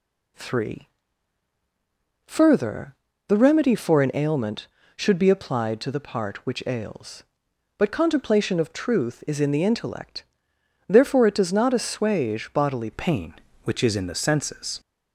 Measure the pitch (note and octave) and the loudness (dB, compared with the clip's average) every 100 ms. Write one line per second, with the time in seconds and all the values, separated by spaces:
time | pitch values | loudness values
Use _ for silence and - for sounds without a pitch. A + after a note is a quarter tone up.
0 | _ _ _ _ - B2 A2+ - _ _ | _ _ _ _ -6 -4 -4 -10 _ _
1 | _ _ _ _ _ _ _ _ _ _ | _ _ _ _ _ _ _ _ _ _
2 | _ _ _ - D#4+ G#3+ A#2 - - _ | _ _ _ 4 4 4 0 -6 -14 _
3 | _ _ - G#3 C4 D#4 D4 G#3+ - D3+ | _ _ -2 4 6 4 2 -2 2 2
4 | C3+ C3+ D3+ D#3 G#2+ A2 - _ _ - | 2 0 -2 -2 -4 -8 -14 _ _ -4
5 | - F3+ F#3+ F#3+ - B2+ A2 A2 B2 C#3 | 0 4 4 2 -2 -4 -2 -4 -6 -8
6 | - A#2+ G#2 - - B2 - B2 G2 - | -8 -6 -6 -6 -8 -6 -6 -6 -8 -14
7 | - - _ _ _ _ _ _ G#3 - | -18 -20 _ _ _ _ _ _ -2 2
8 | E4 D4+ - G#3 - E3+ D#3 - - A3+ | 0 0 2 0 2 -2 -2 -6 -2 -2
9 | A#2 - - D3 C#3+ C#3+ F#3+ A#3 C3 - | -2 -6 -8 -2 0 0 0 -2 -4 -10
10 | - - _ _ _ _ _ _ - G#3 | -12 -16 _ _ _ _ _ _ 4 6
11 | C#4 C4+ G#3+ G3+ F3+ G3 B3+ B3 - - | 6 4 2 2 0 2 2 0 -4 -4
12 | G#3+ G3+ A#2 G#2+ - D3+ C#3+ C3 A2 - | -2 0 -2 -4 -4 -2 0 -2 -8 -4
13 | - C3 D#2+ - _ _ - - B2 G2+ | -2 -2 -4 -16 _ _ -6 0 0 0
14 | F2+ - - D3+ - - - - _ _ | -4 -4 0 0 -2 -12 -12 -12 _ _
15 | _ | _